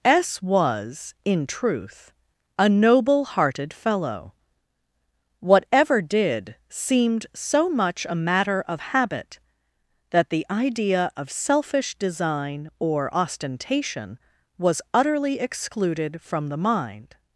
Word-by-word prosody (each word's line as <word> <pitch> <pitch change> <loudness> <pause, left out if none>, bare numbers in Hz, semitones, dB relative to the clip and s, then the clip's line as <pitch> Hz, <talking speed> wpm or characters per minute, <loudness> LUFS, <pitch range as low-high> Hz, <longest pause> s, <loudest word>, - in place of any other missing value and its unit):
S 355 - +4
was, 155 - -1
in 185 -7 0
truth, 130 - -5 0.5
a 195 +2 +5
noble 245 +7 +6
hearted 145 - -1
fellow. 165 - -3 1.1
Whatever 250 +8 +5
did 155 - -1
seemed 235 -4 +1
so 310 +4 +1
much 190 - -1
a 170 - -3
matter 190 +4 +1
of 170 -4 -6
habit, 255 - -2 0.7
that 170 -1 +3
the 160 -1 -2
idea 205 -5 0
of 140 -1 -9
selfish 285 - 0
design 155 -5 -4
or 150 -4 -2
ostentation 145 - -4 0.4
was 175 -3 +1
utterly 280 +2 +2
excluded 165 - -4
from 155 -2 -5
the 145 0 -6
mind. 160 - -3
185 Hz, 105 wpm, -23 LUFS, 155-235 Hz, 1.1 s, noble